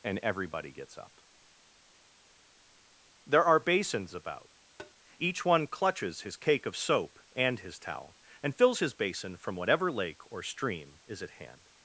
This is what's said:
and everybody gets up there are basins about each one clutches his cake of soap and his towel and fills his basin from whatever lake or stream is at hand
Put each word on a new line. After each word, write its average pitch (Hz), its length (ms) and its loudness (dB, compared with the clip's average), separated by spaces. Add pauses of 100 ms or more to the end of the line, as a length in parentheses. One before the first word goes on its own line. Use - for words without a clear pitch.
and 101 200 -2
everybody 92 480 -4
gets - 260 -14
up - 240 -20 (2000)
there 147 180 6
are 160 160 6
basins 139 540 0
about 80 360 -12 (680)
each 175 260 -4
one 165 220 6
clutches 135 560 -2
his - 140 -8
cake 147 300 2
of 101 100 -4
soap - 420 0 (160)
and 127 260 0
his 95 180 -14
towel 71 400 -10 (240)
and 143 120 -2
fills 247 260 4
his 156 120 0
basin 92 460 -4
from 98 180 -6
whatever 143 340 2
lake 95 300 -4 (100)
or 113 120 -8
stream 80 640 -6
is 101 160 -10
at 90 100 -10
hand 64 380 -20 (160)